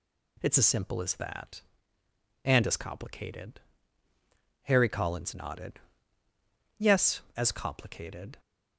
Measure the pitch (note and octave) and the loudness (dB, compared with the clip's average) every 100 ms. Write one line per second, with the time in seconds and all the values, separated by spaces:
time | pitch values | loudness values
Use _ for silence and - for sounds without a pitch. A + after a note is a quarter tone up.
0 | _ _ _ - - - - A2+ G2 G2+ | _ _ _ -4 2 4 4 2 -2 -4
1 | F2+ - - - - - _ _ _ _ | -4 -4 -6 -8 -12 -16 _ _ _ _
2 | _ _ _ _ C3 B2+ F#2+ - - C#2+ | _ _ _ _ 4 4 4 -2 -4 -8
3 | - - F#2 F2+ G2+ - _ _ _ _ | -10 -8 -10 -8 -12 -16 _ _ _ _
4 | _ _ _ _ _ _ - B2+ A#2 G2 | _ _ _ _ _ _ 4 4 6 2
5 | F2 E2+ F2 F2 D2+ D2+ F2+ - _ _ | -2 -2 -6 -8 -10 -8 -12 -14 _ _
6 | _ _ _ _ _ _ _ _ G#3 F#3+ | _ _ _ _ _ _ _ _ 4 6
7 | - - - - A#2+ - - - - - | 4 -2 -8 -2 -2 -2 -6 -6 -14 -10
8 | E2 E2+ G2+ - _ _ _ | -10 -8 -12 -14 _ _ _